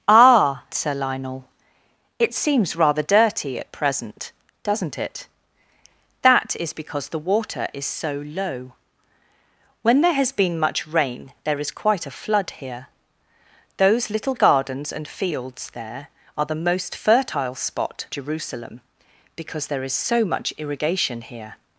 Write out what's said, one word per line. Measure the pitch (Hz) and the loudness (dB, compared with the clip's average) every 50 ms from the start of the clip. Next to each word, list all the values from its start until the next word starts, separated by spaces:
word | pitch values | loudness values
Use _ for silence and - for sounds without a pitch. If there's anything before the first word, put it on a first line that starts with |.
| _ | _
"Ah!" | - 214 226 247 262 254 208 160 139 139 127 - _ - | 8 8 10 10 10 10 8 6 4 0 -4 -12 _ -8
Sir | - - 151 139 | -4 -2 -2 -2
Lionel. | 139 139 135 131 135 131 131 131 131 127 _ _ _ _ _ _ _ _ _ _ _ _ _ _ _ | -2 -2 -4 -4 -4 -6 -6 -8 -10 -12 _ _ _ _ _ _ _ _ _ _ _ _ _ _ _
"It | 240 - 233 | 0 0 0
seems | - - 302 285 254 196 - - | -2 0 2 4 4 2 2 2
rather | 165 165 147 143 151 | 2 4 4 4 2
dirty | 151 - 196 214 226 220 - - - 143 127 | 2 4 6 6 6 4 2 -4 -6 -4 -6
at | 131 - _ | -6 -8 _
present; | - - 151 143 131 - 120 107 - - - - _ _ _ _ _ _ | -6 -2 -2 -2 -2 -2 -8 -10 -12 -12 -14 -16 _ _ _ _ _ _
doesn't | _ 208 208 220 180 147 - - | _ -4 -2 -2 -2 -6 -4 -6
it?" | 110 - _ - - _ _ _ _ _ _ _ _ _ _ _ _ - _ _ _ _ _ _ | -6 -6 _ -12 -16 _ _ _ _ _ _ _ _ _ _ _ _ -20 _ _ _ _ _ _
"That | - 254 254 220 - - - - | 4 4 4 4 0 -4 -6 -6
is | 170 156 - | -6 -6 -6
because | - 151 - - 143 135 - | -10 -10 -6 -6 -6 -6 -4
the | - 156 151 | -6 -6 -2
water | 175 196 220 214 - - 143 113 - - | 0 0 0 0 -4 -6 -6 -6 -6 -6
is | 139 139 | -8 -8
so | - - - - 151 143 143 147 | -8 -8 -6 -4 -4 -4 -4 -8
low. | 147 151 185 196 180 139 123 127 131 - _ _ _ _ _ _ _ _ _ _ _ _ _ _ _ _ _ _ _ _ _ | -6 -6 -4 -4 -4 -4 -6 -8 -12 -16 _ _ _ _ _ _ _ _ _ _ _ _ _ _ _ _ _ _ _ _ _
When | _ 220 247 285 | _ 4 4 6
there | 311 349 302 | 4 4 4
has | 269 269 240 - | 2 0 0 0
been | - 190 175 170 160 | 0 0 0 2 0
much | 160 - - - - | 0 0 0 -4 -8
rain, | 156 156 170 147 131 123 139 139 131 - _ _ | 0 0 0 0 0 -4 -10 -12 -18 -20 _ _
there | 156 147 143 | -2 -2 -2
is | 147 - | -4 -8
quite | - - - 214 208 185 - | -8 -2 0 0 0 0 -4
a | 143 | -10
flood | - - - - 214 208 185 - - | -12 -10 -2 0 0 0 0 -2 -10
here. | - 135 131 123 123 135 _ _ _ _ _ _ _ _ _ _ _ _ _ _ _ _ _ _ | -10 -10 -10 -8 -10 -12 _ _ _ _ _ _ _ _ _ _ _ _ _ _ _ _ _ _
Those | - 196 196 220 240 - - | 2 4 4 4 2 0 -2
little | 202 214 - 269 262 | -4 -2 -2 -2 2
gardens | - 220 180 151 135 135 139 131 135 147 - | 4 6 6 6 6 2 0 -6 -6 -6 -6
and | - 156 151 | -6 -6 -8
fields | - - - 196 185 160 135 123 131 123 - - - | -8 -6 -4 -4 -2 -2 -4 -6 -8 -10 -12 -14 -12
there | _ 123 113 110 117 135 151 - _ _ _ _ _ | _ -10 -10 -8 -10 -12 -12 -14 _ _ _ _ _
are | - 151 | -4 -2
the | 143 156 | -2 -2
most | 156 165 175 175 185 - - - | -2 0 0 0 0 -4 -8 -12
fertile | - - 214 220 262 226 - - 147 135 127 127 | -2 4 4 4 4 4 0 -4 -2 -2 -4 -4
spot | - - - _ 131 113 - - - - _ | -6 -8 -6 _ -4 -4 -4 -6 -10 -12 _
Jerusalem, | - 143 131 143 156 160 - - - 120 120 110 - 123 _ _ _ _ _ _ _ _ _ _ _ | -10 -8 -4 -4 -6 -6 -4 -8 -8 -8 -8 -10 -14 -16 _ _ _ _ _ _ _ _ _ _ _
because | - 151 - - 156 - - | -12 -10 -6 -6 -8 -4 -4
there | 147 135 131 | -4 -4 -2
is | 135 - | -4 -4
so | - - - 233 240 226 | -4 -2 0 2 2 2
much | 175 139 - - - - - | 2 0 -2 -2 -6 -6 -6
irrigation | 156 143 147 139 151 156 190 185 - - 123 117 | -6 -6 -4 -2 0 -2 0 0 -2 -4 -4 -8
here." | 113 - 123 117 107 107 - _ _ _ _ | -10 -10 -12 -12 -12 -12 -14 _ _ _ _